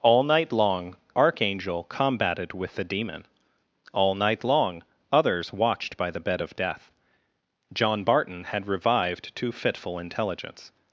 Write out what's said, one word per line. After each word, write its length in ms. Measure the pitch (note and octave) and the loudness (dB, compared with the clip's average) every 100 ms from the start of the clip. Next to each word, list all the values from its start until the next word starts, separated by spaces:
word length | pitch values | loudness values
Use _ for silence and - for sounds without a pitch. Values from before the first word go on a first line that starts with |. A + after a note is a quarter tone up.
All 200 | A#2+ A#2+ | 8 6
night 280 | C#3+ D#3 D#3+ | 6 2 2
long, 440 | A2 G#2 F#2 F2+ - _ | 2 2 2 -6 -14 _
Archangel 720 | - D3+ - G#2 G2 F#2+ E2+ | 2 2 2 -2 -2 -4 -6
combated 680 | - - C3+ A#2+ G2 F2 F2+ | -6 -2 0 0 -2 -2 -6
with 220 | F2+ F#2 | -6 -6
the 80 | - | -6
Demon. 420 | F#2 G2 A2 D#2+ - _ _ _ _ _ - | -6 -4 -6 -10 -16 _ _ _ _ _ -6
All 200 | G2+ G2 | 2 2
night 300 | G2 G#2 A2 | 4 2 2
long, 400 | A#2+ D3 G#2+ E2+ - _ _ | 2 2 0 -4 -16 _ _
others 400 | D3 D3+ F2 E2 | 2 4 -2 -4
watched 420 | G2+ A2+ G2 - | 0 0 0 -6
by 160 | - F2+ | -4 -4
the 80 | E2+ | -2
bed 220 | F2+ F2+ | -2 -2
of 160 | E2+ - | -4 -4
Death. 340 | F#2 D2 _ _ _ _ _ _ _ _ _ | -6 -6 _ _ _ _ _ _ _ _ _
John 300 | - A2 G#2+ | 0 0 2
Barton 420 | G2 C3 - F2+ | 2 2 2 -10
had 220 | E2+ G2+ G2 | -6 -6 -2
revived 680 | G2 A#2 A#2 F2+ F2+ - - | 0 2 2 0 -4 -10 -6
to 160 | A#2+ | -6
fitful 440 | - B2 - G2 F2 | -2 -2 -2 -8 -8
intelligence. 760 | F2 - G#2+ F2 - - - _ _ | -6 -4 -4 -4 -10 -16 -20 _ _